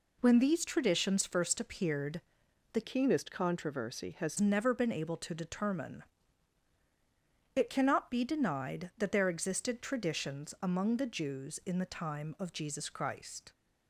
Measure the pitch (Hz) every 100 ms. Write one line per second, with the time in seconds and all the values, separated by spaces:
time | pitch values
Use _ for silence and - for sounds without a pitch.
0 | _ _ 247 240 269 330 - - 240 170
1 | 202 190 - 180 170 - 226 - 175 147
2 | 143 165 _ _ _ _ _ 233 - 262
3 | 262 156 - - 180 175 156 143 113 -
4 | - - 160 - 208 202 247 233 240 190
5 | 160 165 - 165 165 - 208 185 123 147
6 | - _ _ _ _ _ _ _ _ _
7 | _ _ _ _ _ - - 269 269 285
8 | - 240 247 311 226 139 131 160 180 -
9 | 196 208 190 165 190 185 - 240 - 262
10 | 185 147 151 139 147 - 185 180 202 233
11 | 262 - 147 135 139 - - 180 185 -
12 | 160 147 156 - 180 - 151 143 - -
13 | 143 104 - - - _ _ _